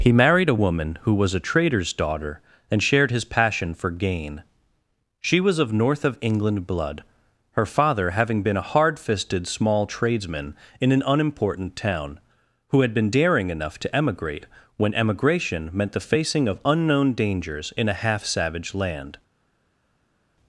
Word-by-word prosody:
He 125 Hz, -, +6 dB
married 155 Hz, +9 st, +7 dB
a 115 Hz, -6 st, +3 dB
woman 85 Hz, -6 st, 0 dB
who 110 Hz, -2 st, +2 dB
was 100 Hz, -2 st, +1 dB
a 95 Hz, -, -1 dB
trader's 140 Hz, -, +1 dB
daughter 75 Hz, -2 st, -4 dB, 0.3 s
and 105 Hz, -, +2 dB
shared 140 Hz, +7 st, +5 dB
his 120 Hz, -2 st, -1 dB
passion 110 Hz, -7 st, +1 dB
for 90 Hz, +3 st, -4 dB
gain. 85 Hz, -5 st, -5 dB, 0.8 s
She 170 Hz, -, +3 dB
was 195 Hz, -2 st, +2 dB
of 150 Hz, -8 st, +1 dB
North 135 Hz, +8 st, +1 dB
of 140 Hz, -5 st, +1 dB
England 105 Hz, -4 st, -1 dB
blood, 80 Hz, -5 st, -5 dB, 0.5 s
her -, -, +1 dB
father 140 Hz, -12 st, +2 dB
having 110 Hz, +1 st, 0 dB
been 105 Hz, -2 st, +1 dB
a 95 Hz, -, -4 dB
hard 155 Hz, +1 st, +3 dB
fisted 100 Hz, -4 st, -3 dB
small 105 Hz, -1 st, 0 dB
tradesman 85 Hz, -13 st, -3 dB, 0.3 s
in 130 Hz, +1 st, +4 dB
an 135 Hz, 0 st, +4 dB
unimportant 125 Hz, -, -1 dB
town, 75 Hz, -8 st, -4 dB, 0.5 s
who 135 Hz, -, +4 dB
had 125 Hz, -4 st, 0 dB
been 110 Hz, -3 st, +1 dB
daring 140 Hz, -, +3 dB
enough 75 Hz, -3 st, -6 dB
to -, -, -3 dB
emigrate -, -, -2 dB, 0.3 s
when 105 Hz, 0 st, +1 dB
emigration 110 Hz, -, 0 dB
meant 100 Hz, 0 st, -2 dB
the 95 Hz, -, -5 dB
facing 155 Hz, 0 st, +1 dB
of 140 Hz, -, -3 dB
unknown 145 Hz, -4 st, +3 dB
dangers 90 Hz, -9 st, -3 dB
in 115 Hz, -2 st, 0 dB
a 105 Hz, +3 st, -3 dB
half 105 Hz, -2 st, 0 dB
savage 85 Hz, +3 st, -3 dB
land. 80 Hz, -8 st, -5 dB
105 Hz, 160 wpm, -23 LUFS, 90-135 Hz, 0.8 s, married